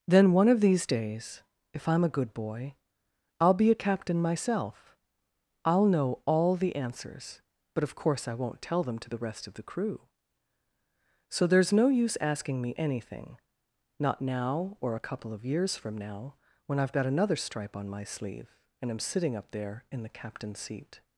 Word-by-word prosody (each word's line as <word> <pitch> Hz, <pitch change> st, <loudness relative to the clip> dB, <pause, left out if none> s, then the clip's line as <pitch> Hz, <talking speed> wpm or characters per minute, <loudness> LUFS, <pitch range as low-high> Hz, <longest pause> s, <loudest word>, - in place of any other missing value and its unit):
Then 190 Hz, +1 st, +9 dB
one 195 Hz, +4 st, +7 dB
of 245 Hz, -2 st, +7 dB
these 185 Hz, -4 st, +5 dB
days, 110 Hz, -2 st, -4 dB, 0.3 s
if -, -, -10 dB
I'm 165 Hz, +1 st, +4 dB
a 170 Hz, -, +3 dB
good 130 Hz, -7 st, -3 dB
boy, 115 Hz, +5 st, -7 dB, 0.7 s
I'll 175 Hz, +3 st, +8 dB
be 220 Hz, +3 st, +5 dB
a 225 Hz, -, +7 dB
captain 195 Hz, -4 st, -1 dB
myself. 170 Hz, +8 st, -2 dB, 0.7 s
I'll 180 Hz, +5 st, +5 dB
know 145 Hz, -11 st, +2 dB
all 170 Hz, +3 st, +4 dB
the 185 Hz, 0 st, -1 dB
answers, 125 Hz, -4 st, -8 dB, 0.3 s
but 160 Hz, -, 0 dB
of 150 Hz, -, -3 dB
course 145 Hz, -7 st, -1 dB
I 120 Hz, -, -4 dB
won't 120 Hz, -1 st, -6 dB
tell 175 Hz, +1 st, -1 dB
them 120 Hz, -7 st, -5 dB
to 115 Hz, -, -14 dB
the 115 Hz, 0 st, -7 dB
rest 110 Hz, -2 st, -7 dB
of -, -, -15 dB
the -, -, -13 dB
crew. -, -, -6 dB, 1.2 s
So -, -, +2 dB
there's 185 Hz, +1 st, +6 dB
no 220 Hz, +5 st, +7 dB
use 240 Hz, -4 st, +3 dB
asking 150 Hz, -3 st, -2 dB
me 120 Hz, 0 st, -4 dB
anything 140 Hz, -8 st, -5 dB, 0.6 s
not -, -, 0 dB
now 135 Hz, -, -3 dB
or 120 Hz, -3 st, -2 dB
a 115 Hz, -, -7 dB
couple 120 Hz, -4 st, -8 dB
of 110 Hz, +2 st, -12 dB
years 170 Hz, +8 st, 0 dB
from 110 Hz, -1 st, -9 dB
now 105 Hz, +6 st, -10 dB, 0.3 s
when 140 Hz, -1 st, -1 dB
I've 135 Hz, -1 st, -1 dB
got 135 Hz, -2 st, +1 dB
another 165 Hz, +7 st, +2 dB
stripe 105 Hz, -8 st, -6 dB
on 100 Hz, 0 st, -8 dB
my 100 Hz, +1 st, -9 dB
sleeve -, -, -9 dB, 0.3 s
and 125 Hz, -, -4 dB
am 110 Hz, -1 st, -5 dB
sitting 165 Hz, -, -1 dB
up 100 Hz, -1 st, -10 dB
there 105 Hz, +3 st, -8 dB
in 125 Hz, -4 st, -7 dB
the 110 Hz, -, -11 dB
captain's 105 Hz, -3 st, -11 dB
seat." -, -, -11 dB
140 Hz, 185 wpm, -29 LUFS, 115-180 Hz, 1.2 s, Then